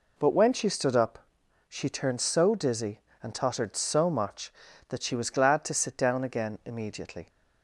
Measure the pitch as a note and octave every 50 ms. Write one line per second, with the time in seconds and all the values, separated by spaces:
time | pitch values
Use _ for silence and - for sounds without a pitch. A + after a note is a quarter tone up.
0 | _ _ _ _ D3 C#3+ - E3+ G#3+ A#3+ B3+ - - G3 - - - C#3 A#2 A#2+
1 | A2+ - _ - _ _ _ _ _ _ _ _ _ _ - - - C3+ - -
2 | - C3+ B2 A#2+ - - - E3+ E3+ G3+ A3+ F#3+ - C3 A#2 A2 A#2 G#2 G#2+ _
3 | _ _ _ _ - A#2 - - C#3 B2+ - - A#2 G2 - - - - - D3+
4 | E3 F3+ D#3+ A#2 G2+ F#2 - - - - _ - - - - - _ _ B2+ A#2+
5 | - - C3+ A#2 A#2 - - C#3+ C3 C3+ D3 D#3 - - A#3 - - C3 - -
6 | C3+ B2 B2+ C3 C3 B2 - A#2+ A2 A2 G#2+ - _ B2 A#2 A#2 A2 G#2 - -
7 | E2+ - - F2+ E2 _ _ _ _ _ _ _